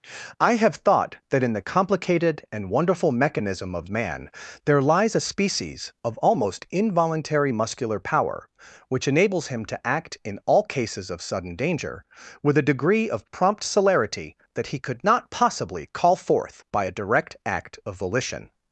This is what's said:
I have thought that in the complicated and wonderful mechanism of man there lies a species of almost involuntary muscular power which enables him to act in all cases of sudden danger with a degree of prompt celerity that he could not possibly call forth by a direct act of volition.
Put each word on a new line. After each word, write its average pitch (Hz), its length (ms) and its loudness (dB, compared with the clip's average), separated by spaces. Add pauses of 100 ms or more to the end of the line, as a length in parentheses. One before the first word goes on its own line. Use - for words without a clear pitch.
(380)
I 202 160 4
have 214 220 2
thought 160 400 2 (120)
that 131 140 4
in 120 100 2
the 104 80 -2
complicated 175 880 0
and 98 200 -6
wonderful 170 400 2
mechanism 107 640 0
of 87 160 -6
man 85 400 -6 (340)
there 143 160 4
lies 170 340 2
a 160 60 2
species - 720 -4 (100)
of 113 140 -4
almost 143 540 0
involuntary 165 800 0
muscular 110 500 -2
power 85 480 -2 (400)
which 131 220 -2
enables 180 380 2
him 113 180 -8
to - 220 -8
act 147 360 -4
in 104 220 -8
all 180 180 4
cases 101 460 -6
of 87 120 -8
sudden 90 320 -6
danger 123 520 -4 (360)
with 143 140 4
a 147 140 4
degree 185 400 2
of 113 200 -4
prompt 196 320 0
celerity 131 760 0 (160)
that - 140 -4
he 143 120 -6
could 123 240 -8
not 220 280 2
possibly 92 560 -2
call 180 280 4
forth - 560 -2
by 101 140 0
a 90 100 -4
direct 110 400 0 (100)
act - 400 -6
of 98 120 -10
volition. 90 560 -4 (200)